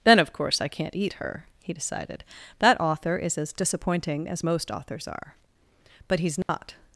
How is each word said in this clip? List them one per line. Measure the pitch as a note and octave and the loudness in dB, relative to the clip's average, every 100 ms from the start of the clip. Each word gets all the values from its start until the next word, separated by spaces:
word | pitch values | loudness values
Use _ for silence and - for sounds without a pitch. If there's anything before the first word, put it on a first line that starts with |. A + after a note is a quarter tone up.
"Then, | A3+ A3+ | 8 8
of | D3+ | 6
course, | - - - | -2 -2 -2
I | D3 | -2
can't | - D#3 | -4 -4
eat | F3+ G3+ | -2 -4
her," | - - - - _ | -4 -8 -8 -14 _
he | - | -10
decided. | E3 - - - - - - - - | -6 -6 -6 -6 -10 -12 -20 -20 4
"That | A3 - | 6 6
author | D#3+ D#3 E3 F3 | 2 0 0 -2
is | E3+ E3 | -2 -2
as | D3+ | -4
disappointing | - F#3 F#3 - F3 D#3+ D3 E3 | -2 -2 0 0 0 0 -4 -4
as | E3+ | -2
most | E3 E3 - | 0 0 -2
authors | - - A2+ - | -8 -8 -10 -8
are." | - - - _ _ _ _ - - - | -10 -12 -20 _ _ _ _ -20 -20 -2
"But | F3+ | 0
he's | E3+ D3+ | 2 0
not | F3 D#3 - - - | -2 -4 -6 -20 -20